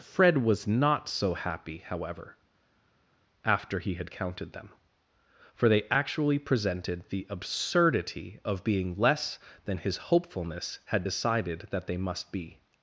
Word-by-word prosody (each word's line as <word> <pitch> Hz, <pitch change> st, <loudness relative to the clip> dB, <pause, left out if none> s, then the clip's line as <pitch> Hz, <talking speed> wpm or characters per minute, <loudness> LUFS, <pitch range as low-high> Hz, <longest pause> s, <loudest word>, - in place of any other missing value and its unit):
Fred 180 Hz, -6 st, +6 dB
was 110 Hz, -4 st, +2 dB
not 145 Hz, +8 st, +3 dB
so 95 Hz, -4 st, 0 dB
happy, 80 Hz, +1 st, -6 dB
however, -, -, -8 dB, 1.1 s
after -, -, +1 dB
he 90 Hz, -, -3 dB
had 90 Hz, 0 st, -8 dB
counted 90 Hz, -2 st, -6 dB
them. -, -, -13 dB, 0.8 s
For 115 Hz, -, +4 dB
they 105 Hz, -1 st, +5 dB
actually 145 Hz, +2 st, +2 dB
presented 90 Hz, -10 st, -1 dB
the 95 Hz, -1 st, -5 dB
absurdity 165 Hz, -, +1 dB
of 100 Hz, -4 st, -2 dB
being 95 Hz, -4 st, 0 dB
less -, -, +3 dB, 0.3 s
than -, -, -3 dB
his -, -, -2 dB
hopefulness 100 Hz, -, -1 dB
had -, -, 0 dB
decided 95 Hz, -3 st, -1 dB
that 95 Hz, -2 st, -4 dB
they 90 Hz, -, -3 dB
must 90 Hz, -1 st, -4 dB
be. 90 Hz, -4 st, -8 dB
100 Hz, 135 wpm, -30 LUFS, 90-130 Hz, 1.1 s, Fred